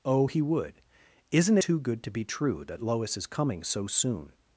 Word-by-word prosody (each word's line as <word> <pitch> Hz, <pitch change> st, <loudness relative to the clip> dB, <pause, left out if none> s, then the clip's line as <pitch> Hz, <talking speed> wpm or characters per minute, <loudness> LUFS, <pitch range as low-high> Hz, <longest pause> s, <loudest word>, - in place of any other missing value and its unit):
"Oh, 135 Hz, 0 st, +4 dB
he 135 Hz, +4 st, 0 dB
would! 155 Hz, +1 st, -1 dB, 0.5 s
Isn't 185 Hz, +7 st, +6 dB
too 170 Hz, -3 st, +2 dB
good 120 Hz, -4 st, -4 dB
to -, -, -7 dB
be 115 Hz, -2 st, -5 dB
true 135 Hz, +4 st, -2 dB
that -, -, -11 dB
Lois 115 Hz, -2 st, -1 dB
is 95 Hz, -4 st, -5 dB
coming 135 Hz, -, -3 dB
so 100 Hz, +3 st, -2 dB
soon 100 Hz, -, +1 dB
130 Hz, 195 wpm, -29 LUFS, 110-150 Hz, 0.5 s, Isn't